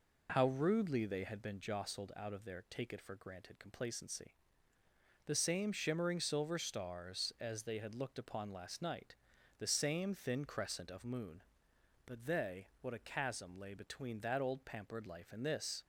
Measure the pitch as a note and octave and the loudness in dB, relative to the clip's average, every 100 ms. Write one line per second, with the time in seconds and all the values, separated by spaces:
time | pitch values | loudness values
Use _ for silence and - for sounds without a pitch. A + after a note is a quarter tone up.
0 | _ _ - C3+ C3 C3 E3 A3 F#3+ C3 | _ _ 2 6 8 8 6 6 6 4
1 | G#2+ F#2+ F#2+ G#2 G#2+ G2 - G2+ G2 - | 4 2 0 -4 -4 -4 -2 -2 -2 -4
2 | G2+ - G#2 G2+ G#2+ F2+ - - A#2+ G#2 | -6 -4 -4 -4 -4 -8 -6 -4 -2 -4
3 | - G2 G2 F#2 - - G2+ - A#2+ A2+ | -8 -10 -8 -10 -12 -16 -16 -4 -4 -4
4 | - - - _ _ _ _ _ _ _ | -6 -8 -8 _ _ _ _ _ _ _
5 | _ _ - C#3+ - F3+ G#3 G3 - D#3+ | _ _ 0 2 4 4 2 2 2 4
6 | F3 F3 - D3 D3+ E3+ - A2+ F2+ F2 | 4 4 4 2 2 0 0 -2 -2 -4
7 | F2+ F#2+ - - A#2 A2 A#2 A2 A2 A#2 | -6 -2 -2 0 -2 -2 0 -2 -2 -2
8 | C3+ - - A2 G#2 F#2 F2+ - E3 C3 | -2 -4 -2 -2 -2 -4 -6 -2 0 -2
9 | - - _ - - - A2 - D3 D#3+ | -6 -20 _ -20 -20 -4 2 4 4 2
10 | F#3+ F#3+ - B2+ C#3+ - G2 - F2 G2+ | 0 0 2 2 2 -2 -2 -4 -6 -8
11 | A#2+ B2 G2 E2+ - _ _ _ _ _ | -2 -2 -4 -8 -18 _ _ _ _ _
12 | - A#2+ A#2+ E3 G#2+ F2+ F#2+ - B2+ A#2 | -12 -8 0 0 0 -4 -12 -8 -6 -6
13 | - D#3 C3+ - F#2 F2+ G2 G2 G#2 - | -4 0 0 -2 -6 -8 -8 -10 -10 -6
14 | B2+ A2 A2+ C3+ C3 C3 - A2 G#2 A2+ | -4 -2 2 2 2 0 -6 -8 -6 -6
15 | G#2 F2 F2 G#2 C#3 C#3 - - | -6 -10 -10 -2 0 0 -2 -4